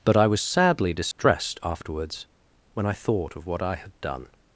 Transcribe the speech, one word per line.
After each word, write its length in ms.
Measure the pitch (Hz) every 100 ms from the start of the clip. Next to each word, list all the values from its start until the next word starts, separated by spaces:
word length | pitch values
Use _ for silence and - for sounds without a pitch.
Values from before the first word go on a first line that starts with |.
But 140 | - 107
I 80 |
was 160 | 107 104
sadly 520 | - - 180 160 92
distressed 640 | 85 82 - 139 90 - -
afterwards 640 | 85 85 - 78 80 - - _ _ _ _
when 140 | - 104
I 60 |
thought 420 | 101 - 104 82
of 100 | -
what 160 | 87 87
I 140 | 92
had 240 | 92 101 _
done. 280 | 80 65 62 _ _